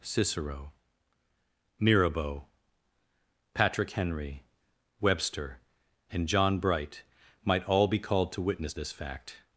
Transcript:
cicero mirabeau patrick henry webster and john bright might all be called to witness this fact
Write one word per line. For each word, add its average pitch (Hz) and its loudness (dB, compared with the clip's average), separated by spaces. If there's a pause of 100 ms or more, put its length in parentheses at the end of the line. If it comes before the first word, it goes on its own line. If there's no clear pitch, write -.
cicero 73 -4 (1080)
mirabeau 82 2 (1080)
patrick 104 0
henry 76 -4 (560)
webster 80 0 (520)
and 87 -2
john 98 2
bright 85 -2 (420)
might 92 2
all 98 6
be 101 0
called 92 0
to - -6
witness 87 -4
this 76 -8
fact - -12 (180)